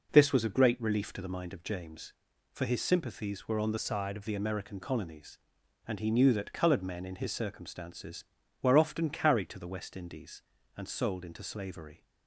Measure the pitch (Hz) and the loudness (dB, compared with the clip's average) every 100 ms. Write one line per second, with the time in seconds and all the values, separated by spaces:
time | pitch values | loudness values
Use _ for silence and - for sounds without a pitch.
0 | _ 147 139 131 110 131 131 120 113 107 | _ 8 8 4 2 6 4 4 0 0
1 | 98 - 90 92 87 87 - 95 82 78 | -2 -8 -6 -6 -6 -8 -6 -6 -6 -12
2 | - _ _ _ _ - 113 120 - 180 | -18 _ _ _ _ -4 -2 0 2 0
3 | 123 - 101 101 - 110 110 107 - 107 | 0 -6 -6 -6 -4 0 0 -2 -2 -4
4 | 98 98 107 104 104 107 - 101 - 127 | -4 -6 -4 -2 -2 -2 -6 -10 -2 -2
5 | 87 78 - - _ _ _ _ - 101 | -2 -8 -16 -20 _ _ _ _ -8 -2
6 | 110 113 135 107 - - 170 127 92 90 | 2 6 6 4 -2 0 2 2 0 -6
7 | 92 92 - - 107 - 85 - 85 - | -8 -6 -6 -4 -6 -6 -12 -10 -12 -10
8 | 85 85 - _ _ _ 127 135 156 - | -12 -12 -16 _ _ _ 6 6 6 0
9 | 160 - 160 120 90 95 90 92 - 92 | -4 2 2 4 0 -8 -8 -8 -8 -10
10 | 87 80 76 - _ _ _ - 95 - | -10 -10 -14 -18 _ _ _ -12 -10 -2
11 | 117 92 87 82 98 107 95 90 76 76 | -2 -2 -8 -10 -10 -6 -8 -8 -14 -16
12 | _ _ | _ _